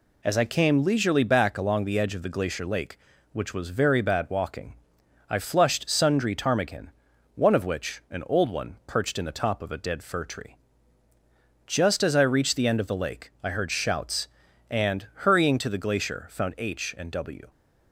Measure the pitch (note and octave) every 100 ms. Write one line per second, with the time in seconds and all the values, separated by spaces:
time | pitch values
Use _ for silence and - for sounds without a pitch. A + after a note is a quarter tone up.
0 | _ _ G#2+ G#2 A#2 - D#3+ C#3+ D#3 A3+
1 | F#3 D3+ A2+ B2+ G#2 - G2 G#2 G2+ G2+
2 | G#2 G2+ F2+ F2 F#2+ - F2+ G2+ D2 -
3 | _ _ _ G#2+ G2 G2 F2 F#2+ D3 C3
4 | G2+ F#2 D#2+ F#2+ F2+ - - - _ _
5 | _ _ _ G#2+ - F3 D#3 - - -
6 | D#3 D3 A#2+ G2 C3+ A#2 F2 D2 - _
7 | _ _ _ - E3+ F3 F2+ D#2+ - -
8 | _ F#2 - D#3+ D#3 E2 A#1+ - - A#2
9 | - - E2 - A2+ G2 E2 - F2+ E2
10 | - F2 D#2+ - - _ _ _ _ _
11 | _ _ _ _ _ _ _ - F#3 G3
12 | F#3 C#3+ C3+ C3+ C3 - A#2+ A2+ G2+ F#2+
13 | E2+ B1 - _ G2 F#2 F#2 - - E2
14 | - - - _ _ _ _ A#2+ G#2 G2
15 | G#2+ - G3 F#3+ D#3 C3 B2 G2+ G#2 G2+
16 | - - - - F#2 - A2+ - - -
17 | F2 F2 D#2+ C#2+ - _ _ _ _